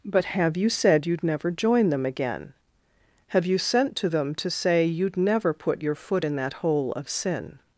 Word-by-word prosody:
"But 195 -3 +1
have 170 -3 0
you 210 +5 +2
said 155 -9 +4
you'd 170 -1 -2
never 165 +1 -1
join 225 +3 +3
them 140 -3 -1
again? 130 -1 -5 0.8
have 185 -2 +3
you 185 +1 +2
sent 245 +8 +1
to 190 - -1
them 150 -3 -2
to 170 +3 -3
say 170 0 +2
you'd 175 +4 -1
never 190 -2 +2
put 155 - -3
your 150 -1 -2
foot 185 +2 -2
in 150 -2 -1
that 135 0 -4
hole 150 -7 -1
of 145 -3 -8
sin? - - -4
170 Hz, 200 wpm, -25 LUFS, 150-190 Hz, 0.8 s, said